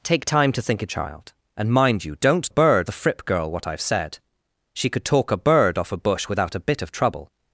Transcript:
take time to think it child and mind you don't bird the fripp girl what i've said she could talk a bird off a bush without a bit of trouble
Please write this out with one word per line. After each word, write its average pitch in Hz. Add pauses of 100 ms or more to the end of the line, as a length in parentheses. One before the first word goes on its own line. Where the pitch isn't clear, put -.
take 165
time 143
to 127
think 110
it 101
child 78 (220)
and 107
mind 123
you 76
don't 156
bird 131
the 104
fripp -
girl 82
what 82
i've 80
said 87 (560)
she -
could -
talk 139
a 107
bird 110
off 85
a 101
bush 95
without 98
a 95
bit 143
of -
trouble 76 (220)